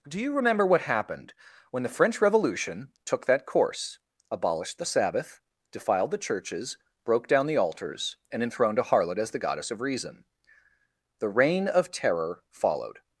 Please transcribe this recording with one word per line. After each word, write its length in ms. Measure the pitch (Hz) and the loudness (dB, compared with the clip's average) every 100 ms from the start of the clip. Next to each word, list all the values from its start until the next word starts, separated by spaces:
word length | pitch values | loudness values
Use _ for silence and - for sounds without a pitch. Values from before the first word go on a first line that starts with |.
| 143 | -10
Do 80 | 180 | -6
you 160 | 269 | -2
remember 320 | 285 240 214 | 0 2 4
what 160 | 190 170 | 4 4
happened 540 | - 113 - 76 - - - - _ | 4 -2 -2 -10 -12 -20 -20 -20 _
when 140 | 127 | -4
the 60 | 123 | -4
French 320 | - 196 226 | 2 2 4
Revolution 680 | 202 220 156 90 - 87 135 _ | 4 4 2 -2 -6 -8 -12 _
took 220 | - 127 - | -4 -2 2
that 180 | 135 | 0
course, 540 | - 175 113 - - - _ _ _ | 2 2 2 0 -12 -14 _ _ _
abolished 480 | 98 92 82 92 - | -4 -2 -2 -6 -8
the 60 | |
Sabbath, 560 | 170 - 95 90 160 - _ _ _ | -2 0 0 -2 -6 -18 _ _ _
defiled 380 | 110 - 95 120 | -8 0 0 0
the 80 | 202 | -4
Churches, 640 | - 101 - 85 - - _ _ | -4 -6 -4 -8 -8 -14 _ _
broke 220 | - 117 - | 0 0 4
down 180 | 139 | 2
the 120 | 147 143 | 2 0
altars, 600 | 87 - 87 73 - - _ | 0 -2 -10 -8 -10 -12 _
and 100 | 117 | -6
enthroned 380 | 117 - 113 107 | -6 2 2 2
a 40 | |
harlot 360 | 117 117 85 92 | 4 2 4 -2
as 100 | 107 | -4
the 100 | 131 | -4
Goddess 300 | 76 73 - | -4 -4 -6
of 100 | 107 | -6
Reason? 460 | 135 127 82 60 _ _ _ _ _ _ _ _ _ _ | -4 -4 -8 -14 _ _ _ _ _ _ _ _ _ _
The 100 | 110 | -2
Reign 380 | 101 143 180 196 | 2 2 2 2
of 240 | 180 - | 0 0
Terror 500 | - 123 85 80 87 _ | -2 0 0 -2 -8 _
followed. 520 | - 98 73 57 - _ _ | -2 0 0 -6 -14 _ _